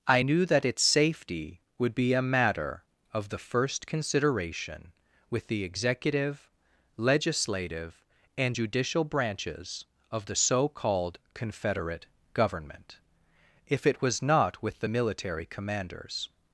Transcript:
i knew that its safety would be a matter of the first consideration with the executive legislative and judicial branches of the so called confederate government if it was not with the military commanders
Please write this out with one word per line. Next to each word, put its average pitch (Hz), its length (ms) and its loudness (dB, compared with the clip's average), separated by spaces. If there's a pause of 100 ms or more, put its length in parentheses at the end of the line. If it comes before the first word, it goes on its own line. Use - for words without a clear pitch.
i 127 160 6
knew 151 260 4
that 147 180 4
its - 180 0
safety 92 760 2 (160)
would 120 180 0
be 127 180 2
a 127 100 2
matter 113 640 0 (280)
of 107 160 -4
the 104 100 -8
first - 480 -2
consideration 95 1040 -2 (380)
with 117 160 -2
the 104 180 -2
executive 135 840 -2 (480)
legislative 98 1040 0 (340)
and 123 180 0
judicial 127 500 0
branches 101 840 -4 (260)
of 110 140 -4
the 104 100 -6
so 156 340 2
called 92 500 -2 (140)
confederate 95 720 -4 (280)
government 90 680 -2 (680)
if - 200 -2
it 139 140 4
was 127 200 0
not 131 420 2
with 107 160 -4
the 113 100 -2
military 101 580 -2
commanders 101 840 -8 (240)